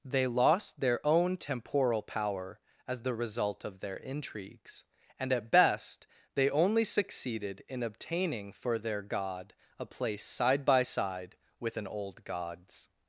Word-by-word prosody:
They 130 -1 +1
lost 145 - +3
their 125 -1 +1
own 175 +4 +4
temporal 130 -5 0
power 100 -3 -4 0.3
as 125 -1 -4
the 130 +1 -1
result 110 -3 -2
of 95 -2 -8
their 95 0 -6
intrigues, 130 -8 -7 0.3
and 130 0 -3
at 115 -3 0
best - - +5 0.3
they 135 0 +4
only 195 +11 +4
succeeded 115 - +1
in 130 -2 -5
obtaining 115 - -3
for 115 +2 -2
their 110 -2 -3
god 95 -2 -5 0.3
a - - -5
place 105 -1 -3
side 130 +3 +4
by 130 -2 +6
side 95 -6 0 0.2
with 115 -1 -4
an 105 - -5
old 100 -2 -8
gods. 90 +1 -7
120 Hz, 145 wpm, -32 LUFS, 100-135 Hz, 0.3 s, by